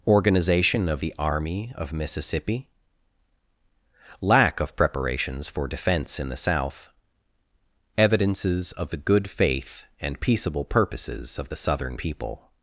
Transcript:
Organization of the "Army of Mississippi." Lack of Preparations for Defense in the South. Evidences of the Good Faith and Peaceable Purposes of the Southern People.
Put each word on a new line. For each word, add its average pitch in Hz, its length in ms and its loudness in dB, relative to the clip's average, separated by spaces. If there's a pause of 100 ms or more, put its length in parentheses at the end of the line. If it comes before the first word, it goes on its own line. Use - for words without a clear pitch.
Organization 95 800 4
of 76 140 -2
the 78 180 -4
"Army 78 560 -2
of 78 180 -8
Mississippi." 80 760 -2 (1500)
Lack 104 400 4
of - 160 -4
Preparations 67 720 0
for 71 180 -4
Defense 76 540 -2
in 67 80 -4
the 65 80 -4
South. 71 520 -2 (1080)
Evidences 98 760 2
of 87 180 -6
the 80 60 -4
Good 98 320 2
Faith - 560 -2 (160)
and 71 200 -6
Peaceable 82 440 0
Purposes - 720 -2
of - 120 -8
the - 100 -8
Southern 65 400 -2
People. 58 560 -8 (120)